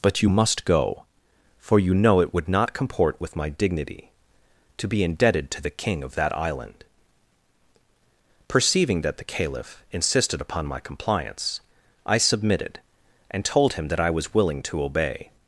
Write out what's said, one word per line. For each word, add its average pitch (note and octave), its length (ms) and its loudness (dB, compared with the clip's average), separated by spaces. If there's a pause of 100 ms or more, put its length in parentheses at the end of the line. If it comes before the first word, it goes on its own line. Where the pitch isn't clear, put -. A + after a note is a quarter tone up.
But - 220 2
you G#2 60 6
must G#2 400 2
go; C#2 400 2 (540)
for - 200 2
you F#2 160 4
know G2 260 6
it E2+ 120 0
would F2 140 0
not G2 280 0
comport F#2+ 440 0
with - 160 -10
my D#2 140 -4
dignity, E2 640 -4 (680)
to - 100 -6
be G#2 160 0
indebted E2+ 480 2
to - 100 -8
the - 100 -4
king E2 320 -4
of C2+ 100 -12
that D#2 240 -2
island." C2 480 -6 (1600)
Perceiving C3 540 2
that D2+ 160 -2
the - 80 -14
caliph - 680 -6
insisted - 480 0
upon - 280 -6
my C2+ 120 -6
compliance, - 840 -4 (420)
I A2 140 2
submitted, G#2+ 600 0 (500)
and G2 140 -4
told C#3+ 300 2
him D#2 140 -4
that E2 120 -2
I E2+ 100 2
was D#2+ 240 -4
willing E2 300 2
to D#2 180 -4
obey. C#2+ 480 -4 (180)